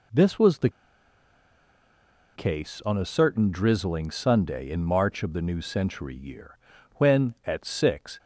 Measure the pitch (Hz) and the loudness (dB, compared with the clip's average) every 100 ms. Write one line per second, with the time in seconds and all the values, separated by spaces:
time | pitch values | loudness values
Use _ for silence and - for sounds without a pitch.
0 | _ 117 190 - 214 160 120 _ _ _ | _ 4 4 6 4 4 -2 _ _ _
1 | _ _ _ _ _ _ _ _ _ _ | _ _ _ _ _ _ _ _ _ _
2 | _ _ _ - 101 76 - - 104 101 | _ _ _ -6 -4 -4 -8 -8 -4 -2
3 | 92 - 160 113 104 85 110 107 92 82 | -2 2 2 2 0 2 2 2 0 -4
4 | 78 - 131 117 82 67 67 85 85 92 | -6 -4 2 2 2 -6 -6 -4 0 2
5 | 101 - 98 82 85 87 - 101 95 - | 2 -2 -6 -4 -4 -4 -4 -2 -4 -4
6 | 71 65 67 60 - - _ - _ _ | -12 -12 -14 -16 -18 -20 _ -20 _ _
7 | 143 139 131 - - 160 - - 143 73 | 4 4 2 -4 -6 -6 -8 0 0 0
8 | - - | -14 -20